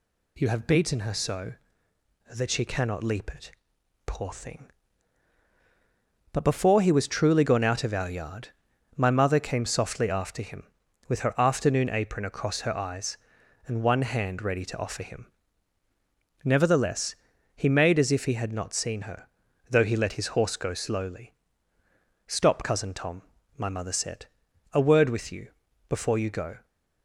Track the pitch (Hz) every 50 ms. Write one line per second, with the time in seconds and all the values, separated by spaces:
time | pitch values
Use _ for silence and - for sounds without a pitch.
0 | _ _ _ _ _ _ _ - 143 113 117 117 113 - 160 160 175 - 147 117
1 | 101 113 98 - - - 101 92 95 110 123 _ _ _ _ _ _ _ _ _
2 | _ _ _ _ _ _ 120 113 127 - - - 120 - - - 127 113 104 -
3 | - 113 107 98 - - - - - - - _ _ _ _ _ _ _ _ _
4 | _ - - - - 92 - - - - - - 139 _ _ _ _ _ _ _
5 | _ _ _ _ _ _ _ _ _ _ _ _ _ _ _ _ _ _ _ _
6 | _ _ _ _ _ _ - 151 147 156 147 - - 185 196 214 190 185 156 143
7 | - - - - 160 151 160 156 151 127 127 117 113 113 117 - - 113 104 95
8 | 92 90 90 87 80 76 85 110 123 - _ _ _ _ _ _ _ _ _ -
9 | 127 127 127 127 139 139 151 147 - - - 123 117 - - - 110 - - -
10 | 120 98 95 95 92 - - - 104 - - 92 - _ _ _ _ _ _ _
11 | _ - 127 - - 120 - - 123 131 131 - - 151 135 131 127 123 110 110
12 | 107 - - - 101 95 - - - 104 - - - 117 - 101 98 90 90 92
13 | 98 - - _ _ _ _ _ _ _ _ _ _ - 120 113 113 117 123 131
14 | 135 120 127 120 104 95 92 90 104 101 92 92 92 - - - - - - -
15 | - - - - - _ _ _ _ _ _ _ _ _ _ _ _ _ _ _
16 | _ _ _ _ _ _ _ _ - 135 131 139 165 170 175 147 117 92 101 -
17 | - - - _ _ _ _ _ _ _ _ - - 139 135 143 151 170 175 156
18 | 139 123 139 135 - - 120 113 117 110 110 110 - - - - - 120 110 107
19 | 101 104 - - - _ _ _ _ _ _ _ _ _ 120 117 113 107 117 110
20 | 110 98 - - 101 - - 123 113 104 - - - 92 90 - - - 110 95
21 | 95 92 87 110 120 - _ _ _ _ _ _ _ _ _ _ _ _ _ _
22 | _ _ _ _ _ - - - - 156 - - - - 117 - - 98 92 -
23 | - 90 87 95 _ _ _ _ _ _ _ - 104 98 95 92 87 92 90 -
24 | - 92 92 - - _ _ _ _ _ _ _ _ _ - 151 135 143 156 156
25 | 151 127 117 113 - - 92 92 - - _ _ _ _ _ _ _ _ 120 -
26 | - - 113 110 110 107 101 - 82 85 95 - _ _ _ _ _ _ _ _